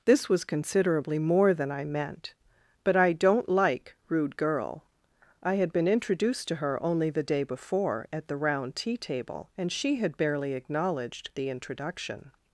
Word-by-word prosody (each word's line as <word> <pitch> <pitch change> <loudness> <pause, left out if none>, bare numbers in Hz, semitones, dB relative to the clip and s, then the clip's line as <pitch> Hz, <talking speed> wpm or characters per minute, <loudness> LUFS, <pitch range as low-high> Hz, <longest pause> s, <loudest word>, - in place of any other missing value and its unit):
This 250 +5 +6
was 180 -3 +3
considerably 155 -2 +1
more 180 +5 +6
than 140 -5 -3
I 140 0 -5
meant, 145 0 -6 0.5
but 190 -1 +4
I 185 -1 +7
don't 190 +8 +4
like 185 -8 +2
rude 155 -3 0
girl. 155 -2 -2 0.6
I 185 +2 +1
had 180 -4 +1
been 175 0 +2
introduced 215 +2 +1
to 165 - -1
her 145 -4 -2
only 165 -1 +1
the 155 0 -1
day 140 -1 0
before 190 +10 -3
at 155 0 -7
the 145 - -4
round 140 -3 -1
tea 235 +1 -2
table 125 - -7
and 175 -2 -3
she 285 +10 +1
had 190 - -2
barely 145 -3 0
acknowledged 140 0 -3
the 135 -1 -4
introduction. 125 -1 -8
160 Hz, 170 wpm, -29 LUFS, 145-190 Hz, 0.6 s, I